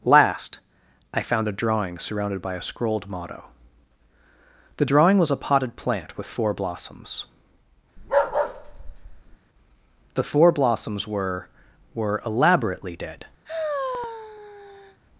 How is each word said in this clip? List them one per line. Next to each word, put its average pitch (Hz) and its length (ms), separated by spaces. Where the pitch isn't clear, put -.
Last, 127 560
I 117 80
found 110 260
a 104 60
drawing 104 460
surrounded 101 420
by 92 140
a 90 60
scrolled 110 460
motto. 90 380
The 151 80
drawing 156 340
was 175 120
a 139 60
potted 135 400
plant 98 400
with - 100
four 107 280
blossoms. 87 720
The 131 100
four 165 280
blossoms 117 540
were 95 440
were 107 300
elaborately 113 720
dead. 82 340